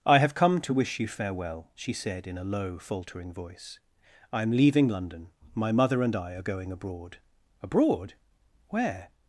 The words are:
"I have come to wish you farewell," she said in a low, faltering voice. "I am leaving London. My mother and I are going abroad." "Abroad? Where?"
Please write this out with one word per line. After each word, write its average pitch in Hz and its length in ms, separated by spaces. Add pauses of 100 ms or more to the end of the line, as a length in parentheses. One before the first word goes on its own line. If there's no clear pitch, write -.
"I 143 120
have 147 160
come 180 280
to - 120
wish 127 260
you 110 80
farewell," 90 680
she - 180
said 92 320
in 90 120
a 90 60
low, 95 360
faltering 90 540
voice. 87 460 (540)
"I 113 80
am 110 100
leaving 139 360
London. 90 400 (260)
My 110 180
mother 127 300
and 120 140
I 90 180
are 92 80
going 95 300
abroad." 90 460 (440)
"Abroad? 156 520 (540)
Where?" 190 420 (180)